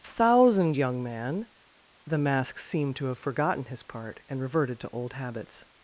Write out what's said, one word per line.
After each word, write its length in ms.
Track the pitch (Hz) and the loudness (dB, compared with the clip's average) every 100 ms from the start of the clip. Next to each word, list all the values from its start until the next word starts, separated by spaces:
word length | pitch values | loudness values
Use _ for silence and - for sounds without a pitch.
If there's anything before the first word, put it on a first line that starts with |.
"Thousand, 720 | - - 226 247 254 196 170 | -14 2 6 8 8 6 2
young 260 | 139 131 123 | 2 0 -2
man!" 460 | 123 117 120 175 233 _ _ _ _ _ | -4 -6 -4 -4 -8 _ _ _ _ _
The 120 | - 156 | -4 0
mask 400 | 143 135 - - | 2 2 0 -8
seemed 380 | - 165 143 131 | -4 -2 -2 -2
to 80 | |
have 140 | 135 123 | -4 -4
forgotten 460 | 143 123 151 - | -4 0 0 -2
his 180 | 131 127 | -6 -10
part 380 | - 117 110 - - | -12 -12 -12 -14 -10
and 140 | 135 | -6
reverted 400 | 131 160 131 117 | -2 0 0 -2
to 100 | - | -8
old 240 | 120 123 | -6 -8
habits. 520 | 135 127 113 104 - - _ | -6 -8 -8 -12 -18 -20 _